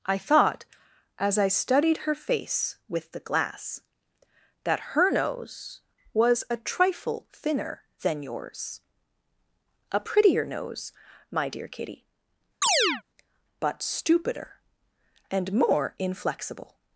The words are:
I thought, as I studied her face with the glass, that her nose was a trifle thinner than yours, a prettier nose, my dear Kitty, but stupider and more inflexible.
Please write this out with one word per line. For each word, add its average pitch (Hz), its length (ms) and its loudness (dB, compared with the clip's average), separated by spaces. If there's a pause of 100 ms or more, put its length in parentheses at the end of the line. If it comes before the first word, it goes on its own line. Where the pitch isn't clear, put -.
I 190 120 0
thought, 226 480 4 (540)
as 202 180 2
I 202 100 4
studied 294 520 2
her 302 160 -2
face - 640 -2 (120)
with 170 220 -4
the 165 80 -10
glass, - 640 -4 (800)
that 165 160 0 (160)
her 359 160 4
nose - 680 -4 (320)
was 233 360 4
a 240 80 -2
trifle - 720 0
thinner - 520 -4 (180)
than 151 220 -2
yours, - 580 -10 (1080)
a - 80 0
prettier 330 460 4
nose, 117 460 -8 (380)
my 147 200 -4
dear - 180 -10
Kitty, - 380 -12 (1500)
but - 220 -2
stupider - 760 -2 (760)
and 185 220 -2
more 185 460 2
inflexible. - 760 -6 (200)